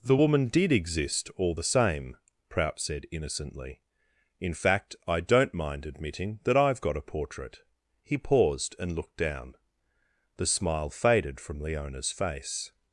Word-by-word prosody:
"The 135 -1 +5
woman 145 -2 +5
did 165 +9 +3
exist 85 - +1
all 90 -3 0
the 85 0 -6
same," 80 - +2 0.3
Prout - - -1
said 70 -2 -4
innocently. 70 -5 -8 0.6
"In 90 -2 -4
fact, 75 - +2
I 85 0 +2
don't 120 +9 +5
mind 75 -3 -5
admitting 80 +8 -8
that 125 - +3
I've 140 -3 +5
got 75 - -2
a 75 - -5
portrait" - - -9 0.4
He - - -2
paused 70 -3 +2
and 90 -2 -5
looked 85 - -8
down. 65 -6 -4 0.8
The - - -2
smile 75 -2 +1
faded 105 - +3
from 75 - -10
Leona's 70 -4 -4
face. - - -5
80 Hz, 150 wpm, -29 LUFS, 75-110 Hz, 0.8 s, The